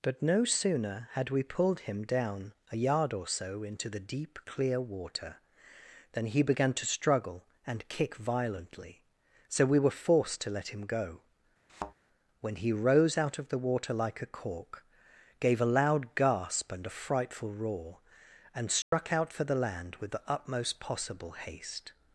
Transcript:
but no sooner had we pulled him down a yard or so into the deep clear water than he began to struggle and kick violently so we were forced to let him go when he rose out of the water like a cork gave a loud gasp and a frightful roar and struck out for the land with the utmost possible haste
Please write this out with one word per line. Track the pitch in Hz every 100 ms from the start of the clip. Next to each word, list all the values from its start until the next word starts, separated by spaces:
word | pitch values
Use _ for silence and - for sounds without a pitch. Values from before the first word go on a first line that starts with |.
but | 135 131
no | 151 196
sooner | 240 - 196 151 104 98 117
had | - 127
we | 135
pulled | 131 - 185 180
him | - 101
down | 107 127 113 98 101 _ _
a | 113
yard | 123 151 147
or | 107 87
so | - 95 101
into | 104 104 117
the | 101
deep | 98 135 156 - -
clear | - 131 127
water | 123 98 85 - 80 - _ _ - - - - -
than | - 113
he | 127
began | 139 135 135
to | 127 -
struggle | - - 135 92 90 _ _ -
and | 117 -
kick | - 156 -
violently | 113 123 123 95 87 - 87 - _ _ _ _ _
so | - 135
we | 143
were | 139
forced | - - 165 - -
to | 110
let | 101 -
him | 104 101
go | 113 92 80 _ _ _ _ _ - 101 _ _ _ _ _
when | 110 95
he | 113
rose | 107 120 143 160 160
out | 147 -
of | 139
the | 131
water | 127 127 -
like | 113 110 -
a | 120
cork | - 110 85 - - _ _ - - - _
gave | 127 120
a | 120
loud | 123 147 151 120
gasp | - 135 110 90 - -
and | 92
a | 92 -
frightful | - 135 127 - 110
roar | 104 110 95 82 90 _ - - - -
and | 127 113
struck | - - 165 -
out | 160 160
for | -
the | 147
land | 135 120 87 87 -
with | 101
the | - -
utmost | 143 - 127 117 -
possible | - 113 - 95 85
haste | - - 80 - - - - _